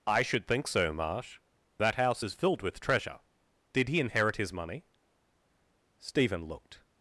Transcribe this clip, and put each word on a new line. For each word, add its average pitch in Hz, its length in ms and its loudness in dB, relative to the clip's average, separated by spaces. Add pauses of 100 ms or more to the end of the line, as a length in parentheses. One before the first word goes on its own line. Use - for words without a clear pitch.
"I 110 160 4
should 120 240 -2
think 123 200 0
so 87 240 2
Marsh. 80 480 -4 (380)
That 107 180 2
house 123 280 0
is 104 120 -4
filled 175 280 0
with 92 180 -4
treasure! - 400 -2 (540)
Did 120 160 2
he 165 100 2
inherit 110 380 2
his 92 160 -2
money?" 90 320 -8 (1120)
Stephen 98 480 0
looked - 380 -14 (180)